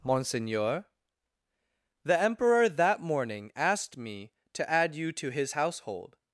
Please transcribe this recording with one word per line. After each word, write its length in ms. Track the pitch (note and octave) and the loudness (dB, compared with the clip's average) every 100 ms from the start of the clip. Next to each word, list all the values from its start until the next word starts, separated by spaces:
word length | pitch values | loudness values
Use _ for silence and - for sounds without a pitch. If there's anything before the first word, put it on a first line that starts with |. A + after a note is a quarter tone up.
"Monseigneur?" 840 | B2+ C3 B2+ A#2+ A2+ A2 G#2+ D#3 - _ _ _ _ _ _ _ _ _ _ _ | 0 0 0 -4 -2 0 0 -2 -8 _ _ _ _ _ _ _ _ _ _ _
"The 160 | C#3+ E3+ | 0 2
Emperor 480 | G#3 A3+ A#3+ A#3+ A3+ | 2 2 4 6 4
that 320 | D#3 F3 G#3 | 4 2 2
morning 520 | E3+ D3 A#2 G#2 G#2 | 0 -2 -2 -6 -10
asked 420 | - E3 G3+ - C3+ | -2 0 0 -4 -10
me 340 | A2+ G2+ G#2 _ _ | -10 -10 -14 _ _
to 160 | - D#3 | -8 0
add 260 | D#3+ E3+ | 2 2
you 180 | D3+ D#3+ | -2 -6
to 180 | D#3+ C#3 | -4 -6
his 220 | C3+ C3+ | -4 -4
household. 680 | D3+ D#3+ E3+ - F#2 F2+ _ _ | -2 -2 -4 -10 -10 -12 _ _